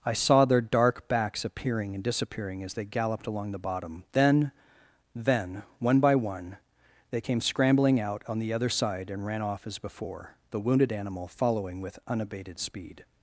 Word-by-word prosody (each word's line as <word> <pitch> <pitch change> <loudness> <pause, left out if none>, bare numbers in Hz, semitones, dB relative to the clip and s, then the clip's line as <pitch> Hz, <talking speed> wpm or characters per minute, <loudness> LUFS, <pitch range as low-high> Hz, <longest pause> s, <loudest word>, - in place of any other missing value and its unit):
I 120 - -1
saw 135 +5 +7
their 125 -2 +5
dark 120 +1 +2
backs 110 -4 -1
appearing 110 -6 -4
and 95 0 -7
disappearing 105 -5 -3
as 95 0 -8
they 110 +1 -6
galloped 110 +2 -3
along 105 -2 -5
the 100 - -7
bottom; 90 -1 -7
then 140 +1 +5 0.6
then, 110 -5 -1 0.2
one 125 +2 +5
by 140 0 +6
one, 95 -6 -3 0.5
they 115 - -2
came 120 0 -1
scrambling 135 0 +4
out 105 -1 -4
on 110 -1 -3
the 110 0 -3
other 120 +2 0
side 95 -3 -1
and 100 +1 -7
ran 110 0 -4
off 100 -1 -5
as 100 - -7
before, - - -11
the 105 - -4
wounded 130 +2 +3
animal 100 -4 -7
following 100 -5 -2
with 95 +2 -10
unabated 100 -6 -6
speed. - - -8
110 Hz, 175 wpm, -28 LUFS, 100-125 Hz, 0.6 s, saw